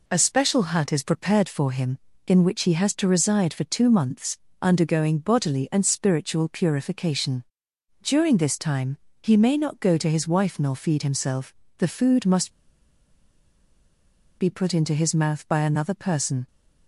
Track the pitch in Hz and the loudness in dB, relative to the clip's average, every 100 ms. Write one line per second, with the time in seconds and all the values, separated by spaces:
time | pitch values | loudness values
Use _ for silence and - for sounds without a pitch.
0 | _ 180 - 262 277 269 165 165 147 147 | _ -2 0 0 0 0 0 -2 0 -4
1 | - 165 175 208 190 - 139 127 127 131 | -2 -4 2 2 0 -2 -4 -2 -4 -6
2 | - - - 185 180 - 185 165 202 - | -12 -16 2 4 4 0 0 0 0 0
3 | 185 185 - 208 170 - 160 - 240 214 | 0 2 2 2 0 -2 -6 0 4 4
4 | 127 - - - - _ 185 180 165 160 | 2 -4 -10 -12 -16 _ 2 2 2 2
5 | 156 156 151 240 - 135 135 196 190 - | 0 -2 0 0 0 -2 -2 0 0 0
6 | 202 156 - 165 160 - 170 147 - 180 | 0 0 -2 -4 -4 -2 0 0 -4 -6
7 | 175 139 - 127 - _ _ _ _ _ | -4 -4 -4 -6 -8 _ _ _ _ _
8 | - 285 330 214 147 - 156 139 131 143 | -2 0 2 2 2 -2 -4 -4 -6 -8
9 | - _ - 214 233 294 302 - 196 165 | -16 _ 2 4 4 2 -4 -2 0 2
10 | 165 160 160 175 196 - 143 131 - 151 | 0 -2 0 0 0 -2 -4 -2 -2 -2
11 | 143 139 139 131 131 - - _ 165 - | -2 -2 -4 -6 -8 -18 -20 _ -4 0
12 | 254 254 190 185 - _ _ _ _ _ | 0 2 2 0 -2 _ _ _ _ _
13 | _ _ _ _ _ _ _ _ _ _ | _ _ _ _ _ _ _ _ _ _
14 | _ _ _ _ 185 - 185 170 156 151 | _ _ _ _ -4 -2 -2 0 0 0
15 | 165 160 151 151 - 156 151 147 156 190 | 0 0 0 -4 -2 -2 0 0 -2 -6
16 | 196 151 - 131 131 _ _ _ | -4 -4 -2 -6 -6 _ _ _